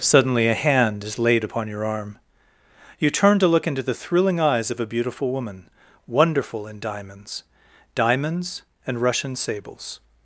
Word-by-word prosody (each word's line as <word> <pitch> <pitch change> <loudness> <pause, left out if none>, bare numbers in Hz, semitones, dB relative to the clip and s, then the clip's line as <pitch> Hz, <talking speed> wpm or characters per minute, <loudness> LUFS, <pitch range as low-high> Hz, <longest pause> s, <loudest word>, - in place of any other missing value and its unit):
Suddenly 130 -5 +5
a 115 - +3
hand 125 -8 +2
is 105 +3 -7
laid 115 -1 +3
upon 110 +1 -4
your 105 0 -6
arm. 105 -1 -6 0.8
You 150 - +2
turn 205 +3 +5
to 190 -2 +5
look 165 0 +3
into 135 -4 -2
the 125 - -2
thrilling 175 - +1
eyes 125 -7 +2
of 120 - -6
a 115 - -3
beautiful 120 +4 -3
woman, 110 -9 -7 0.4
wonderful 140 -6 +1
in 105 -1 -14
diamonds 100 -2 -9 0.5
diamonds 155 +10 -1 0.2
and 125 -3 -3
Russian 125 +2 0
sables. 105 -5 -7
120 Hz, 160 wpm, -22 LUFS, 110-145 Hz, 0.8 s, Suddenly